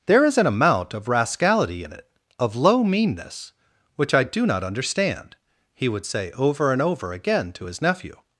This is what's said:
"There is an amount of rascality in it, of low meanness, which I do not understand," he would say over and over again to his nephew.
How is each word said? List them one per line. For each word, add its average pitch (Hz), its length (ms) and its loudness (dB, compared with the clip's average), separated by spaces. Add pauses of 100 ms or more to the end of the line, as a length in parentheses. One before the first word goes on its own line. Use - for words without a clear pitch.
"There 247 180 6
is 285 120 2
an 208 100 4
amount 123 460 2
of 107 140 -8
rascality 120 760 0
in 82 120 -12
it, - 160 -20 (300)
of 113 160 -2
low 196 280 4
meanness, 190 720 -2 (440)
which 147 180 0
I 135 80 6
do 220 240 0
not 95 160 0
understand," 113 760 -4 (380)
he 131 140 -2
would 104 180 -4
say 98 280 -6
over 143 380 0
and 131 100 0
over 139 320 -4
again 101 400 -2
to - 120 -14
his 90 180 -10
nephew. 165 340 -4 (240)